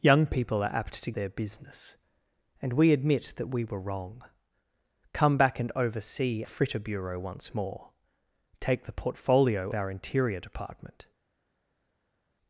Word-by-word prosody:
Young 150 0 +9
people 120 -7 -1
are 105 - -2
apt 110 -5 -4
to - - -4
their 100 -2 -3
business, 110 +2 -9 0.7
and 130 -2 -2
we 160 +4 +7
admit 145 -2 +2
that - - -5
we 120 -2 -1
were 100 -3 -6
wrong. 95 +4 -8 0.9
Come 145 -1 +5
back 135 -1 +5
and 120 -1 -2
oversee 115 -1 -1
fritter 130 -2 -2
bureau 95 -4 -5
once 90 -1 -5
more. - - -6 0.7
Take - - 0
the - - -11
portfolio 120 -8 +2
our 100 -3 -2
interior 100 0 -1
department. - - -13
115 Hz, 135 wpm, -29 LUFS, 100-130 Hz, 0.9 s, Young